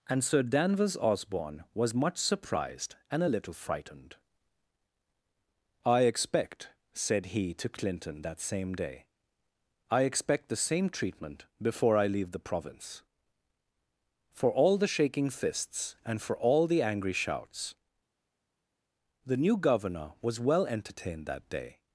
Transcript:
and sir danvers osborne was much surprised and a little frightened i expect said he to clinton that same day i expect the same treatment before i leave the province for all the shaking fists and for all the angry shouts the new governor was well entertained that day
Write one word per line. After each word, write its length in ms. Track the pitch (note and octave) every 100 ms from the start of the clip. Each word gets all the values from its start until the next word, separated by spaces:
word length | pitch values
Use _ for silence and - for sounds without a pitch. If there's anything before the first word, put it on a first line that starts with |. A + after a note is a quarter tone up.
| -
and 160 | C3
sir 200 | - D3
danvers 540 | B2 C#3 F3+ G3 G#3 -
osborne 640 | A2+ G2+ - F#2 D2+ D2+ -
was 200 | G#2 A#2
much 240 | A#2+ D#3 -
surprised 800 | - G3 - E2+ C2+ B1+ - - _
and 140 | D3
a 60 | E3+
little 260 | G#2+ -
frightened 640 | E2 - D2+ - C#2+ C2 - _ _ _ _ _ _ _ _ _ _ _ _ _ _ _ _
i 180 | A#2+ A#2+
expect 680 | B2 - - E3 - - - _ _
said 320 | - - G#2 F2+
he 280 | G#2 F#2 E2+
to 140 | A#2+
clinton 520 | - G#2 F2 E2+ D2+
that 180 | D#2+ E2
same 340 | - G2+ F#2
day 320 | F#2+ D#2 C2 _ _ _ _ _ _ _ _ _
i 120 | B2
expect 460 | C3+ - - D3 -
the 80 | A2+
same 340 | - E3 F#3+
treatment 560 | - G2 - D#2 D2 - _
before 340 | A2+ - A#2+ G#2+
i 100 | G2+
leave 240 | G2+ F2+
the 160 | F2 -
province 540 | F2 C#2+ - - - _ _ _ _ _ _ _ _ _ _ _ _ _
for 200 | - B2
all 260 | A2+ E3 G3
the 100 | G3
shaking 420 | - C#3+ - C#3
fists 680 | - F2 - - - - - -
and 160 | A2
for 160 | - A2+
all 280 | A#2 D3 E3
the 160 | E3
angry 300 | A2+ G#2 F#2+
shouts 640 | F2+ - C#2 A1+ - - - _ _ _ _ _ _ _ _ _ _ _ _ _ _ C3
the 100 | B2+
new 220 | E3+ A3+
governor 560 | D#3+ A#2 G2 F2 D2+ -
was 180 | A#2 A2+
well 260 | A#2+ E3 G3
entertained 600 | A2+ - - F#2 D#2+ D2
that 240 | C#2 _
day 320 | D2 A#1+ - _